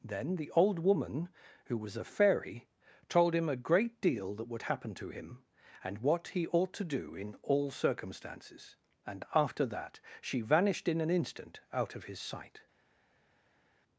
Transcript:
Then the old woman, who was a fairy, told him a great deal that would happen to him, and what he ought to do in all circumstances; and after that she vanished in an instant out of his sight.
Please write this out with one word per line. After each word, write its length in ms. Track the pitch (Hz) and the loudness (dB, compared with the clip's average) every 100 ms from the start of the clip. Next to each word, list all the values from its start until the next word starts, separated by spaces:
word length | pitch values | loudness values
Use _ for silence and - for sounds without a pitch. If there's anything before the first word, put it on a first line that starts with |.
Then 320 | 104 98 135 | -6 -4 -2
the 160 | 180 151 | -4 2
old 280 | - 202 170 | 4 4 4
woman, 500 | 175 196 90 123 175 - - - | 2 2 0 -4 -6 -12 -20 -20
who 120 | - 117 | -4 -4
was 180 | 107 | -4
a 80 | 110 | -6
fairy, 640 | - - 202 160 82 117 _ _ _ - _ | -8 4 6 6 -2 -10 _ _ _ -20 _
told 280 | 175 175 | 4 6
him 140 | 165 165 | 4 0
a 60 | |
great 460 | 127 123 175 233 _ | -2 4 4 4 _
deal 340 | 185 113 95 | 2 2 -2
that 120 | 104 120 | -4 -4
would 160 | 117 | -6
happen 300 | - 143 117 | -2 -2 -2
to 140 | 98 95 | -6 -8
him, 360 | - 82 120 _ _ - - | -8 -10 -14 _ _ -20 -10
and 160 | 92 104 | -8 0
what 300 | 127 170 - | 2 2 0
he 180 | 185 165 | -2 2
ought 260 | 170 185 | 2 0
to 80 | - | -4
do 320 | 175 143 80 | -2 -2 -4
in 200 | 80 104 - | -8 -8 -10
all 280 | - 143 143 | 0 2 2
circumstances; 1080 | - 147 123 95 - - 95 - - - _ _ _ | 0 0 0 -6 -8 -12 -12 -16 -20 -20 _ _ _
and 200 | - 98 - | -12 -10 0
after 320 | 156 147 - | 2 2 0
that 340 | 127 98 82 - - - | -2 -2 -8 -14 -20 -14
she 180 | - 131 | -4 -4
vanished 480 | 110 156 202 180 - | 4 4 4 2 0
in 140 | 160 | 0
an 80 | 160 | 2
instant 500 | 175 151 - - - _ | 0 0 -6 -14 -16 _
out 220 | 127 113 | -4 -4
of 100 | 113 | -6
his 160 | - 98 | -10 -10
sight. 400 | - 92 - - _ _ _ _ _ _ _ _ _ _ _ _ _ | -8 -10 -12 -18 _ _ _ _ _ _ _ _ _ _ _ _ _